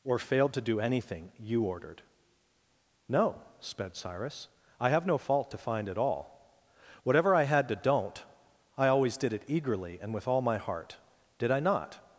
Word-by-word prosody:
"Or 125 -3 0
failed 135 +3 +2
to - - -2
do 115 -2 0
anything 105 -7 -3
you 115 +1 -1
ordered?" 90 -4 -7 1.1
"No," - - +2 0.2
sped - - -8
Cyrus, - - -8 0.3
"I 125 +1 +3
have 160 +5 +3
no 180 - +3
fault 140 0 0
to - - -10
find 110 -3 -4
at 95 - -6
all." - - -4 0.4
"Whatever 165 +9 +5
I 160 -4 +6
had 145 0 +3
to 110 - -1
don't, 95 - 0 0.5
I 135 0 +4
always 130 -2 +4
did 135 -3 -1
it 105 - -5
eagerly 110 - -3
and 105 +2 -7
with 105 - -6
all 130 +1 +2
my 115 -3 +1
heart, - - -8 0.4
did 120 - 0
I 135 +1 +3
not?" 195 +6 0
125 Hz, 175 wpm, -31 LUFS, 110-135 Hz, 1.1 s, I